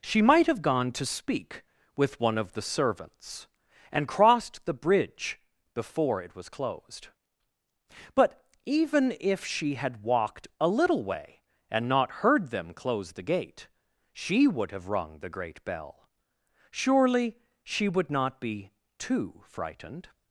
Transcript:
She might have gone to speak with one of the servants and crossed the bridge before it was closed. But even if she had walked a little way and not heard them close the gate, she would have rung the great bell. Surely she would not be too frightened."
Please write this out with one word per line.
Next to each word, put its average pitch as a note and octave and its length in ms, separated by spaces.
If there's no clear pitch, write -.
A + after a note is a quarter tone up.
She - 200
might D4+ 260
have C4 140
gone B2+ 320
to - 120
speak - 580
with C#3 240
one A2+ 180
of G#2 160
the G#2+ 80
servants - 880
and D3 160
crossed A3+ 580
the E3 80
bridge D#3+ 640
before A#2+ 480
it F2 140
was F2+ 140
closed. - 600
But - 280
even C#4+ 540
if F#3+ 260
she D3 300
had B2 280
walked A2+ 440
a D#3 80
little B3 360
way F#2 380
and A2+ 180
not C3 360
heard A3 260
them F2 240
close G#2 400
the F#2+ 100
gate, B2+ 440
she C4 360
would A#2 240
have F#2 180
rung D#2+ 300
the F2+ 100
great E2+ 360
bell. D#2+ 420
Surely B3+ 680
she - 240
would F3+ 220
not C3 320
be G#2+ 300
too - 480
frightened." F2 640